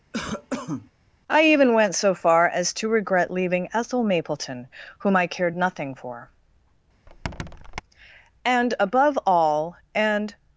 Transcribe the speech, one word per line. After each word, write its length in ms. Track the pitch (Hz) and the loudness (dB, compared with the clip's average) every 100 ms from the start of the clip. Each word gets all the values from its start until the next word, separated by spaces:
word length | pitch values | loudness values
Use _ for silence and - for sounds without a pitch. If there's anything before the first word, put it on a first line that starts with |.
| _ - - 202 _ 269 247 131 - _ _ _ - | _ -12 -8 -10 _ -10 -8 -10 -12 _ _ _ 0
I 180 | 302 320 | 2 4
even 280 | 302 262 | 4 4
went 220 | 226 208 165 | 4 2 2
so 180 | 202 | 0
far 340 | 180 175 165 170 | 2 2 4 2
as 240 | 175 175 | 0 -4
to 140 | - 226 | -6 -2
regret 440 | 226 185 185 175 | -2 0 0 0
leaving 400 | 185 180 180 180 | -2 -2 -2 -2
Ethel 320 | 220 240 247 | -6 -2 -2
Mapleton, 640 | 220 175 - 147 - 123 123 - - - | 0 -2 -2 -8 -8 -12 -14 -20 -20 -6
whom 180 | 202 190 | 0 2
I 100 | 175 | 0
cared 300 | - 175 | -2 -4
nothing 400 | 175 180 - 143 | 0 -2 -2 -10
for. 340 | 131 127 120 123 _ _ _ _ _ _ _ - - - - - - - - _ _ - - _ _ | -10 -14 -14 -18 _ _ _ _ _ _ _ -20 -12 -12 -10 -16 -16 -16 -16 _ _ -20 -20 _ _
And 300 | 240 254 240 - | 0 2 2 0
above 380 | 196 247 294 269 | 2 4 4 2
all 520 | - 175 160 151 160 175 _ | 2 4 4 2 -2 -10 _
and 400 | 202 214 208 214 - _ | -2 0 0 -4 -10 _